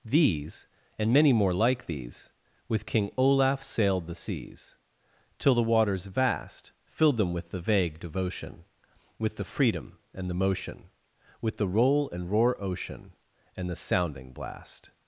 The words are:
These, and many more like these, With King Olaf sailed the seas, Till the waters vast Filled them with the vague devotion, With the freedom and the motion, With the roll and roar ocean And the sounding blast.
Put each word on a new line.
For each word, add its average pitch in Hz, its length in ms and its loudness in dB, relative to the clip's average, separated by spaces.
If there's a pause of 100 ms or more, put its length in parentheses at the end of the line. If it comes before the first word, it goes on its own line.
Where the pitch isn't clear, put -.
These, 104 640 0 (300)
and 110 160 2
many 147 200 6
more 101 200 4
like 120 320 0
these, 64 460 -8 (360)
With 113 180 0
King 101 320 0
Olaf 135 460 2
sailed 95 440 0
the 85 80 -6
seas, 64 640 -8 (640)
Till 131 160 4
the 117 80 2
waters 107 420 2
vast 98 680 -4 (120)
Filled 147 320 2
them 92 160 2
with 85 180 -4
the 90 100 -4
vague 90 380 2
devotion, 90 640 -6 (520)
With 110 200 -2
the 98 80 -4
freedom 90 540 -2 (140)
and 92 160 -4
the 87 60 -2
motion, 95 540 -2 (520)
With 113 160 -2
the 104 100 0
roll 131 440 2
and 90 200 -6
roar 117 300 2
ocean 92 520 -6 (420)
And 90 140 -4
the 87 60 -2
sounding 71 580 -2
blast. 62 580 -12 (160)